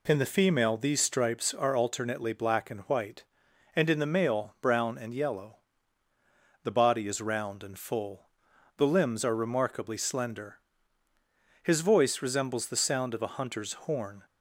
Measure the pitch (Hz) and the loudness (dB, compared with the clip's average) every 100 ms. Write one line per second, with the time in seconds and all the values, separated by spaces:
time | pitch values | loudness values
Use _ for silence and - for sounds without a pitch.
0 | - 151 131 - 190 147 113 113 143 143 | 2 2 2 4 4 4 2 2 0 0
1 | - - 117 117 - - 139 131 120 - | 0 0 0 0 -4 -2 0 2 0 -2
2 | 123 131 113 110 113 110 - 104 - 135 | -6 -4 -4 -2 0 0 -2 -14 -2 -2
3 | 104 - _ _ _ _ _ - 160 151 | -2 -12 _ _ _ _ _ 0 2 2
4 | 147 180 165 107 104 _ 131 120 117 127 | 2 2 2 0 -4 _ 2 2 0 -4
5 | 113 123 147 98 104 - _ _ _ _ | -10 -4 -4 -6 -12 -20 _ _ _ _
6 | _ _ _ _ _ _ 117 107 120 117 | _ _ _ _ _ _ -2 4 4 4
7 | 101 98 107 110 104 98 98 95 - 117 | -2 -4 -2 -2 -4 -10 -16 -16 -4 -4
8 | 104 98 _ _ _ _ _ - 143 180 | -4 -12 _ _ _ _ _ 0 2 4
9 | 143 110 127 113 113 123 123 - 110 107 | 2 0 0 0 0 0 -2 -4 -8 -6
10 | - 131 123 104 104 - _ _ _ _ | -4 -4 -6 -8 -14 -18 _ _ _ _
11 | _ _ _ _ _ _ - 156 165 - | _ _ _ _ _ _ 0 2 6 6
12 | 131 - 131 139 131 120 - 123 - 139 | 6 2 -2 -2 -2 -4 -4 -2 0 0
13 | 127 113 107 - 127 113 101 - - 143 | -2 -2 -4 -4 -6 -6 -8 -10 -6 -4
14 | 101 101 _ _ | -6 -12 _ _